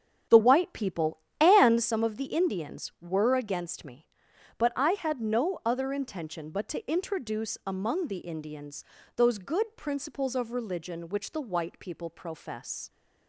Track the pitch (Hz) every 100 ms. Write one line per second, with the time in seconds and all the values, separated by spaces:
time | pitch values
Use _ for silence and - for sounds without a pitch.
0 | _ _ _ 226 220 294 339 - 196 -
1 | 160 - _ _ 320 415 247 233 - 220
2 | 226 214 269 320 349 190 147 151 - _
3 | 170 190 226 262 214 180 175 - 139 123
4 | _ _ _ _ - _ 233 - 294 403
5 | 311 277 220 220 330 - 226 247 262 277
6 | 262 190 156 - 151 170 214 - - 330
7 | - 381 214 214 220 - - 190 202 339
8 | 294 190 - 160 151 151 147 - - -
9 | - - 240 208 185 330 427 - 294 285
10 | - 269 269 247 226 240 220 180 170 170
11 | 165 202 - 311 247 175 170 _ - 165
12 | 170 - 175 160 - 123 - - - _
13 | _ _